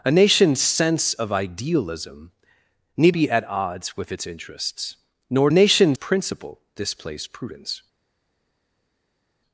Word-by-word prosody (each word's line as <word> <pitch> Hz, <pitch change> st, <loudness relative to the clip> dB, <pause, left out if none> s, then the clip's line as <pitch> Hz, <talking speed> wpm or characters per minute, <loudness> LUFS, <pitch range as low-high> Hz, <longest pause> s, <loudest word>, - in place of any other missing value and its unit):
A -, -, +1 dB
nation's 190 Hz, -6 st, +5 dB
sense 160 Hz, 0 st, +2 dB
of 115 Hz, -2 st, -7 dB
idealism 90 Hz, -, -5 dB, 0.7 s
need 170 Hz, +6 st, +5 dB
be 155 Hz, -5 st, 0 dB
at 115 Hz, -1 st, +1 dB
odds 95 Hz, -2 st, -6 dB
with -, -, -10 dB
its -, -, -7 dB
interests, 85 Hz, -2 st, -8 dB, 0.3 s
nor 135 Hz, +3 st, +2 dB
nation's 190 Hz, -5 st, +5 dB
principle 190 Hz, +8 st, -5 dB
displace 75 Hz, -, -8 dB
prudence. -, -, -11 dB
135 Hz, 105 wpm, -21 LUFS, -, 0.7 s, nation's